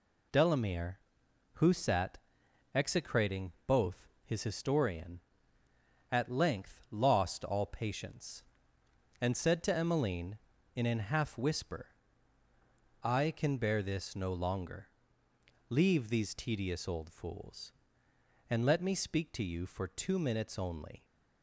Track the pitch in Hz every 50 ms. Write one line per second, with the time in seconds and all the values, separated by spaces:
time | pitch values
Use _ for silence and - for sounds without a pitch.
0 | _ _ _ _ _ _ - 131 160 175 156 131 113 101 90 85 85 87 92 _
1 | _ _ _ _ _ _ _ _ _ _ _ - 147 175 180 - - - 95 87
2 | 92 - - - _ _ _ _ _ _ _ _ _ _ - 131 143 - - 180
3 | - - - 123 107 98 98 95 95 90 - _ _ - 131 131 101 90 95 -
4 | - - _ _ _ - 117 101 - 110 98 - - 135 139 151 143 107 87 78
5 | 80 85 87 85 _ _ _ _ _ _ _ _ _ _ _ _ _ _ _ _
6 | _ _ 127 120 120 120 127 131 170 170 120 95 - - - - - _ 110 104
7 | 120 139 123 101 92 90 - - - - 101 101 101 - - - 117 107 98 -
8 | - 95 - - - - - - - _ _ _ _ _ _ _ _ _ _ _
9 | _ _ _ _ 123 123 123 - - 160 175 170 - - 175 165 165 170 170 160
10 | 123 98 90 87 87 92 104 - _ _ _ _ _ _ _ 127 120 117 117 113
11 | 104 98 147 156 151 - - - 117 151 156 - - _ - - - _ _ _
12 | _ _ _ _ _ _ _ _ _ _ _ _ _ _ _ _ _ _ _ _
13 | - 117 123 135 147 160 156 - - 147 139 123 117 107 107 107 98 95 98 95
14 | - - - 98 95 92 92 87 90 90 95 98 87 - 90 - - _ _ _
15 | _ _ _ _ _ _ _ _ _ _ _ _ _ _ 123 135 180 196 180 151
16 | 117 107 117 113 107 - - - - 120 113 98 98 92 87 - - - 87 80
17 | 78 82 - - - - 87 - - - - - - - _ _ _ _ _ _
18 | _ _ _ _ _ _ _ _ _ _ 120 113 120 135 160 175 180 190 190 -
19 | - - - 156 165 _ - - 107 90 85 85 90 - - - 95 90 _ -
20 | - - 190 185 165 131 110 110 107 - - - 95 90 85 76 - - - -
21 | _ _ _ _ _ _ _ _